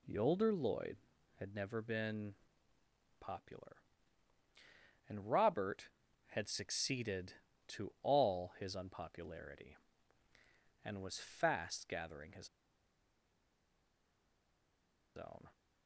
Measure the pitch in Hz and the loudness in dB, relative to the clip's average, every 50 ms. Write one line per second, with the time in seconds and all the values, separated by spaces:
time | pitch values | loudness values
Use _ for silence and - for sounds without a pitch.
0 | _ - - 95 107 135 175 190 220 226 208 175 131 107 - - 50 - - - | _ -2 0 4 6 6 6 6 6 4 4 4 4 2 2 2 0 -4 -6 -8
1 | - _ _ _ _ _ - - 104 101 101 104 98 98 117 113 110 117 113 110 | -14 _ _ _ _ _ -8 -8 -8 -4 -2 -2 -2 0 -2 -4 -2 0 0 0
2 | 110 110 107 107 104 104 98 - - _ _ _ _ _ _ _ _ _ _ _ | 2 0 0 -2 -4 -4 -8 -12 -20 _ _ _ _ _ _ _ _ _ _ _
3 | _ _ _ _ - - 95 - _ - - - - - - - _ _ _ _ | _ _ _ _ -6 -6 -6 -6 _ -12 -14 -14 -14 -16 -18 -20 _ _ _ _
4 | _ _ _ _ _ _ _ _ _ _ _ - - - - - - - - _ | _ _ _ _ _ _ _ _ _ _ _ -20 -20 -20 -20 -20 -20 -20 -20 _
5 | _ - 107 104 98 107 135 180 220 220 170 - 95 95 - - - - _ _ | _ -6 -6 -4 0 2 4 6 6 6 6 4 2 0 0 -4 -8 -18 _ _
6 | _ _ _ _ _ - - 113 104 - - - 101 - - - - - 123 123 | _ _ _ _ _ -4 -2 -2 -2 0 -2 -4 -2 -2 0 0 2 0 0 0
7 | 113 104 95 92 90 95 - - _ _ _ _ _ - - - 101 - - _ | 0 0 0 -2 -2 -6 -12 -16 _ _ _ _ _ -12 -6 -4 -4 -4 -6 _
8 | - 120 139 143 131 104 92 90 90 90 - - 104 95 95 95 92 92 - - | 2 6 8 8 8 8 6 2 -2 -4 -6 -6 -6 -4 -4 -4 -6 -6 -6 -8
9 | 85 80 - 85 82 80 82 82 76 71 73 76 - 76 73 - _ _ _ _ | -8 -8 -8 -10 -8 -8 -8 -8 -10 -10 -12 -12 -14 -16 -18 -20 _ _ _ _
10 | _ _ - _ _ _ - - - - - - _ - _ _ - 110 104 98 | _ _ -20 _ _ _ -20 -20 -20 -20 -20 -20 _ -20 _ _ -8 -6 -4 -4
11 | 95 92 - - - - - - - 165 143 90 85 - - - - - 90 85 | -4 -6 -6 -8 -8 -10 0 4 4 4 4 2 -2 -4 -6 -8 -6 -6 -4 -4
12 | 82 82 80 71 73 - - 92 92 - _ _ _ _ _ _ _ _ _ _ | -4 -6 -8 -10 -10 -10 -12 -12 -12 -14 _ _ _ _ _ _ _ _ _ _
13 | _ _ _ _ _ _ _ _ _ _ _ _ _ _ _ _ _ _ _ _ | _ _ _ _ _ _ _ _ _ _ _ _ _ _ _ _ _ _ _ _
14 | _ _ _ _ _ _ _ _ _ _ _ _ _ _ _ _ _ _ _ _ | _ _ _ _ _ _ _ _ _ _ _ _ _ _ _ _ _ _ _ _
15 | _ _ _ - - 50 50 50 - - - _ _ _ _ _ _ | _ _ _ -14 -14 -12 -14 -16 -18 -20 -20 _ _ _ _ _ _